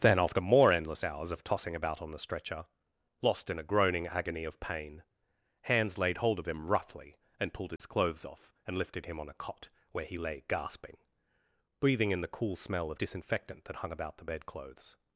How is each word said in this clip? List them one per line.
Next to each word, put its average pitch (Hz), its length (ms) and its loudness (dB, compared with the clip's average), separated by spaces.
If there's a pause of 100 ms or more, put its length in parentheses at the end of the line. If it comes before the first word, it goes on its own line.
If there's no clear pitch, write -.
Then 104 160 8
after 90 240 4
more 107 320 10
endless 80 320 0
hours 82 280 -4
of 82 120 -6
tossing 90 320 -2
about 80 260 -2
on 78 100 -8
the 76 80 -10
stretcher, 82 440 -8 (580)
lost 113 280 0
in 85 100 -4
a 80 40 -10
groaning 90 440 2
agony 85 380 -4
of - 160 -8
pain, 78 420 -8 (600)
hands 110 340 2
laid 90 200 2
hold 110 220 2
of 80 80 -6
him 80 200 -4
roughly 73 500 -2 (200)
and 95 160 -2
pulled 92 180 -6
his - 140 -8
clothes 87 380 0
off - 300 -16 (120)
and 92 120 -4
lifted 87 300 -4
him 80 120 -6
on 73 80 -8
a 73 60 -14
cot - 340 -10 (240)
where 82 140 -4
he 92 100 -8
lay 80 320 -4
gasping, - 500 -4 (840)
breathing 113 300 4
in 87 100 2
the 85 60 -4
cool 101 280 -2
smell 85 360 -4
of - 100 -6
disinfectant - 680 -6
that 92 120 -10
hung 82 140 -8
about 80 280 -8
the 85 60 -20
bedclothes. 76 720 -10 (180)